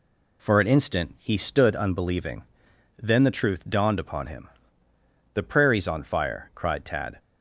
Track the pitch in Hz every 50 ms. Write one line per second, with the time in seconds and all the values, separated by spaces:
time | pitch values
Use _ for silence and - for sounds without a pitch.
0 | _ _ _ _ _ _ _ _ - - 104 104 101 107 135 147 139 - - 90
1 | 82 - - _ _ - 107 95 - - _ 139 131 110 90 - 104 98 90 90
2 | 90 90 90 90 - 73 60 52 - _ _ _ _ _ _ _ _ _ _ -
3 | 117 107 113 123 135 131 - - - 107 95 87 - - - 101 101 107 104 90
4 | - - - 73 67 - 78 62 - - _ _ _ _ _ _ _ _ _ _
5 | _ _ _ _ _ _ _ 104 95 - - 147 147 139 120 104 90 90 80 78
6 | 69 - - 80 76 65 52 50 - - _ - - 85 80 73 - - - 71
7 | 65 58 - - _ _ _ _